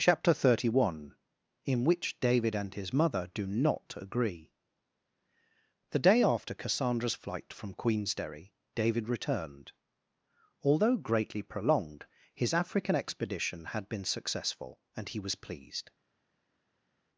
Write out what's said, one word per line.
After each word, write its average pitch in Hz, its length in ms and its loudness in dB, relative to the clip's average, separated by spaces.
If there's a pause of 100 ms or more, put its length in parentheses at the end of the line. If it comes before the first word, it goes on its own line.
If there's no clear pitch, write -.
CHAPTER 170 260 4
thirty 120 540 4
one 78 260 -6 (500)
IN 123 200 0
WHICH - 360 0
DAVID 120 360 2
AND 101 180 -4
HIS 95 180 -6
MOTHER 131 440 0
DO 101 100 -2
NOT 110 520 0
AGREE 101 540 -4 (1400)
The 143 80 0
day 208 240 6
after 131 320 2
Cassandra's 120 600 -2
flight - 380 -8
from 98 220 -10
Queensderry 98 800 -2 (200)
David 110 360 0
returned. 82 640 -4 (920)
Although 175 320 4
greatly 110 460 0
prolonged, 95 640 0 (280)
his 120 200 0
African 175 420 0
expedition 90 800 -6
had 101 140 -6
been 98 160 -6
successful, - 760 -6 (160)
and 107 140 -8
he 110 100 -6
was 95 160 -4
pleased. - 540 -12 (1300)